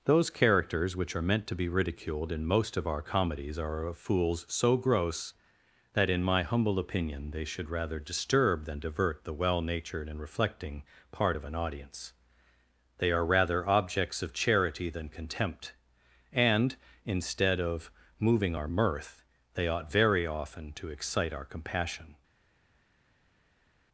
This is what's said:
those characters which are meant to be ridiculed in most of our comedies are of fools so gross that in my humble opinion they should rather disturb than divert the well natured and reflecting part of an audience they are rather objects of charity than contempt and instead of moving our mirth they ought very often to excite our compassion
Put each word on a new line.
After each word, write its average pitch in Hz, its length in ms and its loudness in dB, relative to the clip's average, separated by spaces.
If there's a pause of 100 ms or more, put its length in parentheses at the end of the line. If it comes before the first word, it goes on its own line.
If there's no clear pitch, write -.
those 160 260 4
characters 90 640 4
which 90 200 -2
are 85 60 0
meant 101 260 0
to 92 80 -6
be 87 140 -2
ridiculed 82 640 -2
in 80 120 -2
most 98 320 2
of 82 120 -2
our 76 160 -2
comedies 78 560 -2
are 78 240 -2
of 85 140 -6
fools 85 520 0
so 123 260 4
gross 104 600 0 (580)
that 98 160 4
in 90 140 2
my 92 200 4
humble 107 360 2
opinion 76 520 -2
they 78 120 -4
should 76 260 -6
rather 80 300 -4
disturb 90 680 0
than 76 140 -6
divert 80 460 -2
the 78 80 -6
well 87 280 2
natured 82 460 -4
and 76 140 -8
reflecting 76 600 -4 (280)
part 90 260 0
of 73 100 -6
an 73 100 -8
audience 73 580 -6 (840)
they 90 120 2
are 85 140 2
rather 87 420 2
objects 98 540 2
of 85 140 -6
charity 90 560 0
than 78 180 -8
contempt 80 640 -6 (580)
and 120 440 2 (320)
instead 92 520 0
of 85 320 -2 (280)
moving 104 360 2
our 80 140 -4
mirth 85 560 -2 (300)
they 87 160 0
ought 82 200 -2
very 101 380 4
often 76 460 -8
to - 160 -10
excite 80 440 -4
our 73 120 -8
compassion 82 720 -6 (1800)